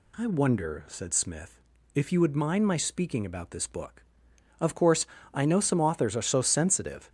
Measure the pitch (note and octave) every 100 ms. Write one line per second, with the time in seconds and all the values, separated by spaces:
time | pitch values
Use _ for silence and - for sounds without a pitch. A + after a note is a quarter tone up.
0 | _ - A#3 E3 C#3 A2+ E2 D2+ - -
1 | F2+ - - D#2+ D2+ - _ _ _ C#3+
2 | C#3+ F3+ E3 C#3+ D3+ F#3+ G#3+ D#3 - -
3 | F3 C3 G2 F2 E2+ E2+ - F2+ D2+ -
4 | _ _ _ _ _ _ D#3+ - F3 E3
5 | - - - C#3+ C#3+ F#3 - F3 D#3 E3
6 | A#2 A2+ - C3+ B2 - F3 - D#2+ C2+
7 | -